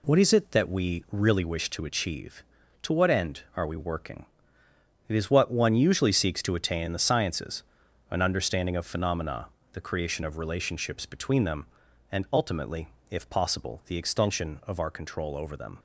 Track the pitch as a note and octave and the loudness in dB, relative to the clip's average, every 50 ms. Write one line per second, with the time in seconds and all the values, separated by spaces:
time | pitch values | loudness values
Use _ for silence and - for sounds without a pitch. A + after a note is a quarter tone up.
0 | - C3+ D3 F3+ G3+ - A3 G#3 - _ - A2 F#2+ - F#2 F#2+ F2+ F2+ F2 E2+ | 4 4 6 6 6 6 6 4 4 _ 2 2 2 2 0 0 0 0 0 -2
1 | - _ - G2+ G#2 A2 G#2+ F#2+ F2 E2 E2 E2 - - - - E2 D2 - - | -4 _ -2 4 4 6 6 4 2 0 -2 -4 -4 -6 -6 -6 -8 -6 -4 -4
2 | - F#2 D#2 B1+ - - - - - _ _ _ _ _ _ _ - - D#3+ D#3+ | -4 -4 -6 -6 -10 -14 -18 -20 -20 _ _ _ _ _ _ _ -4 -2 2 4
3 | F3+ F3 D3 G#2+ F2 D#2 C#2 - - _ _ - E2 D2+ D#2+ E2 D2+ E2+ D#2+ D#2+ | 4 4 4 2 2 -2 -6 -10 -16 _ _ -4 -4 -2 -4 -6 -6 -6 -6 -6
4 | _ - - - - _ _ _ _ _ _ _ _ _ _ _ _ _ _ _ | _ -12 -14 -14 -16 _ _ _ _ _ _ _ _ _ _ _ _ _ _ _
5 | _ - A2 A2 G2 - C#3 C3+ C3 - B2 A#2 A#2 A2+ A2 A#2 C#3 F3+ F#3+ - | _ -2 0 0 2 6 6 6 6 6 2 4 4 6 6 6 6 6 6 4
6 | D3 A2 F#2+ - - F#2+ F2 - - - F2+ E2+ - - F2 E2 E2 E2 E2+ D#2+ | 4 4 4 4 2 0 0 -2 -4 -2 -2 -2 -2 -2 -2 -2 -2 -4 -2 -2
7 | - - B2 A#2+ G#2 F2+ E2 - - - - - _ _ _ _ _ _ _ _ | 0 2 2 2 2 0 -2 -6 -8 -8 -10 -12 _ _ _ _ _ _ _ _
8 | _ _ F#2+ F2+ F2+ F#2 F#2 F#2 - - - F#2 F2+ F2+ F2 F2 E2+ - - F2 | _ _ -2 0 0 2 2 0 0 0 0 0 0 0 -2 -2 -4 -4 -4 -2
9 | F2+ F2 F2 E2+ E2 D2+ C2 A#1 A#1 - _ _ _ _ - F#2 - - - F2+ | -2 0 -2 -2 -4 -6 -6 -8 -10 -14 _ _ _ _ -14 -14 -8 -4 -4 -2
10 | F2 E2 - - E2 D#2 D2+ D#2+ E2 D#2+ E2 F2 - - F2 D#2 - - D2 - | -2 -4 -4 -4 -6 -6 -6 -6 -6 -4 -4 -6 -4 -6 -6 -6 -6 -8 -8 -10
11 | - - - - - - C3+ C3+ G#2+ E2+ D2+ D2 - - _ _ _ _ _ _ | -10 -12 -12 -12 -2 0 2 2 2 0 -2 -4 -8 -14 _ _ _ _ _ _
12 | _ _ - G2 G2 - - D3 D#3 - F#2 D#2 C#2 G#1+ D#2+ E2 D#2+ - - _ | _ _ -4 -4 -4 0 0 0 0 0 -4 -4 -4 -4 -6 -8 -8 -10 -14 _
13 | _ _ G2+ F2 - _ - F#2+ F2+ F2 - - - B1+ A#1 - _ - F2+ E2+ | _ _ -8 -8 -8 _ -2 0 0 0 -2 -4 -6 -10 -12 -12 _ -8 -6 -6
14 | E2 - - - G#2+ G#2 - - F2+ D#2 D2+ - - - F#2+ E2+ D#2+ D#2+ - - | -4 -2 0 2 2 2 0 -2 -4 -6 -8 -10 -10 -8 -4 -4 -4 -4 -6 -8
15 | E2 - - F2 D#2 D2+ C#2+ C#2+ D#2 D2+ D2 C2+ A#1 G#1 G1+ - | -12 -8 -6 -6 -6 -6 -6 -6 -8 -8 -8 -10 -12 -12 -12 -14